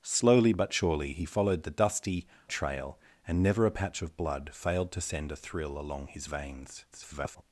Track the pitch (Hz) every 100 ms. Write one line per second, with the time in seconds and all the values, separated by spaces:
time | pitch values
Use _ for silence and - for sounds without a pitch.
0 | - - 120 123 113 92 98 - 90 76
1 | 71 69 85 - 101 90 80 73 104 -
2 | - 90 - - - - 71 69 67 -
3 | - _ - 85 95 101 110 - 95 -
4 | 80 - 80 69 71 - 90 90 90 -
5 | - 80 73 76 - 87 73 71 73 71
6 | 69 76 73 73 69 67 67 - - -
7 | - 71 69 - _